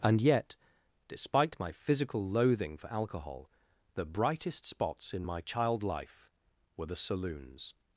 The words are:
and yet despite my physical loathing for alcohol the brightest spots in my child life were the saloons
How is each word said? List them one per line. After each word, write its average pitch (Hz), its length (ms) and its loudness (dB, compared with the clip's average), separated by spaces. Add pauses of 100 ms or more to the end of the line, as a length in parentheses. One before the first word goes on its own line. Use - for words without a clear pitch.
and 107 180 6
yet 135 340 4 (520)
despite - 520 0
my 87 120 -2
physical 135 560 0
loathing 104 500 4
for - 140 -12
alcohol 73 580 -6 (460)
the 90 100 -2
brightest 123 600 -2
spots - 480 -6
in 90 120 -4
my 87 180 -4
child 117 420 0
life 80 460 -6 (460)
were 82 100 -6
the 87 100 -6
saloons 76 760 -6 (240)